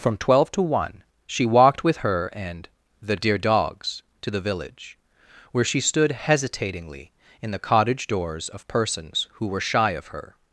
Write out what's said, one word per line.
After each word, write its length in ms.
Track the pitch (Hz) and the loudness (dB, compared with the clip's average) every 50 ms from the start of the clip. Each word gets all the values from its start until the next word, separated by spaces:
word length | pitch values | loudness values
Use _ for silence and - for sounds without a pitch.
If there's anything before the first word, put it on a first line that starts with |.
From 160 | - 123 110 | 2 0 0
twelve 320 | - - - 127 135 151 - - | 0 2 4 4 4 4 2 0
to 100 | 202 185 | -2 -2
one 400 | 165 143 107 78 - - - _ _ _ _ _ | 0 0 -2 -2 -4 -10 -20 _ _ _ _ _
she 180 | - - - 127 | -10 -2 -2 0
walked 380 | 113 113 123 127 135 139 - - | 4 6 8 8 8 6 4 0
with 160 | 165 156 | -2 0
her 320 | - - 107 95 85 90 - | 0 -2 -2 -2 -2 -4 -6
and 380 | - 107 98 87 85 85 92 _ _ _ _ _ _ _ 107 | -8 -10 -10 -10 -10 -12 -16 _ _ _ _ _ _ _ -4
"the 140 | 101 104 | -4 -4
dear 200 | 85 98 110 104 | 0 2 0 0
dogs" 640 | 98 - 107 110 104 82 - - _ - - - - _ _ _ _ | 2 2 4 4 4 2 0 -6 _ -12 -12 -12 -12 _ _ _ _
to 100 | - 117 | -8 -6
the 80 | 104 101 | -4 -4
village, 580 | 90 104 98 87 71 - - - - - - _ _ _ _ _ _ _ - - - _ | -2 -4 -4 -4 -6 -10 -14 -18 -20 -20 -20 _ _ _ _ _ _ _ -20 -20 -20 _
where 140 | - 123 120 | -2 0 0
she 160 | - - 139 | 0 0 0
stood 320 | - - - 160 156 147 135 | -2 0 2 2 2 2 0
hesitatingly 960 | - - - 151 143 135 123 - - 110 98 90 87 82 78 71 69 67 _ _ _ _ _ _ _ | -4 2 2 2 2 2 -4 -6 -6 -6 -6 -6 -8 -12 -14 -16 -18 -18 _ _ _ _ _ _ _
in 100 | - 110 | -8 -8
the 80 | 101 95 | -8 -8
cottage 480 | - - 120 110 107 113 135 135 - | 0 4 4 4 6 4 0 -2 -2
doors 400 | - 113 95 87 82 78 80 - | -4 -4 -4 -2 -4 -6 -8 -10
of 180 | - - 98 - - | -12 -12 -14 -16 -4
persons 580 | - 117 110 - - - 78 78 - - - _ _ | -2 0 0 0 -4 -8 -10 -6 -6 -6 -6 _ _
who 140 | - 113 | -6 -6
were 120 | 101 95 95 | -4 -4 -4
shy 320 | - - - 120 113 104 | -4 0 2 2 2 2
of 160 | 87 73 - - - | 0 -4 -8 -10 -14
her. 220 | 73 - - _ _ _ _ | -14 -14 -14 _ _ _ _